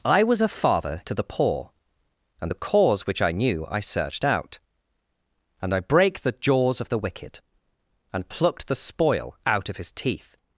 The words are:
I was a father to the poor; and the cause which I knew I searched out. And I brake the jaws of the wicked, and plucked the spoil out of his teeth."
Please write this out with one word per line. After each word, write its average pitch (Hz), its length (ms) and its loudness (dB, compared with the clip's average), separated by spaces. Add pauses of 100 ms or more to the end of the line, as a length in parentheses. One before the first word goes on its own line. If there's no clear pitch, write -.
I 160 200 4
was 226 180 2
a 220 60 2
father 92 580 -2
to - 80 -6
the 101 100 -2
poor; 80 480 -2 (720)
and 85 100 -6
the - 60 -8
cause 147 520 2
which 98 140 -2
I 87 120 2
knew 90 360 0
I 104 120 -4
searched 78 440 -4
out. 120 340 -2 (1000)
And 95 140 0
I 92 60 2
brake 185 420 2
the 127 120 0
jaws 127 480 2
of 117 100 -8
the 117 80 -2
wicked, - 420 -8 (720)
and 98 160 -6
plucked - 400 -2
the - 80 -2
spoil 110 600 -2 (100)
out 104 240 0
of 95 60 -8
his - 160 -8
teeth." - 440 -6 (220)